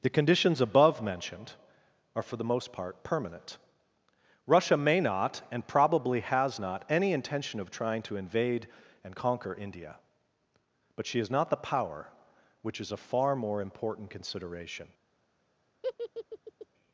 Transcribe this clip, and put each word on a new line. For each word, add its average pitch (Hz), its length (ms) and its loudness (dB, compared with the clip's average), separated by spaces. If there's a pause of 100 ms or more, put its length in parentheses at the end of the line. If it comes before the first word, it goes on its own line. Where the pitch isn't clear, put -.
The 131 80 2
conditions 160 520 4
above 135 400 8
mentioned 92 520 -6 (640)
are 113 60 0
for - 140 -8
the 113 80 -4
most 120 280 -2
part 92 320 -10
permanent. 92 540 -6 (880)
Russia 165 320 6
may 147 220 4
not, 110 420 0 (100)
and 120 160 -8
probably 143 540 4
has 131 380 0
not, 95 300 -6
any 185 240 2
intention 139 480 -4
of 90 100 -8
trying 113 340 -4
to 104 120 -6
invade 113 520 0 (360)
and 95 120 -14
conquer 120 400 -2
India 87 440 -12 (960)
but 113 100 -8
she 120 140 -2
is 104 100 -4
not 143 200 0
the 147 60 2
power, 87 540 -4 (520)
which 110 180 -6
is 104 100 -8
a 104 60 -4
far 135 400 0
more 104 260 -2
important 104 480 -8
consideration. 87 760 -10 (2000)